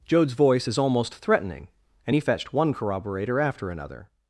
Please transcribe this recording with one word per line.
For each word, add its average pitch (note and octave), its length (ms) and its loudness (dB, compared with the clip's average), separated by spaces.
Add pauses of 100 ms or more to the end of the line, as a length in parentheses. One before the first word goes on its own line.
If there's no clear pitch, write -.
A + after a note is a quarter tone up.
Jode's D#3 280 2
voice B2+ 340 4
is A2+ 120 -2
almost B2+ 360 0
threatening, G2 540 -2 (380)
and D3 100 2
he D3+ 60 4
fetched C3 340 -2
one D3 220 2
corroborator G2+ 640 -2
after C3+ 300 -2
another. D2 400 -12 (200)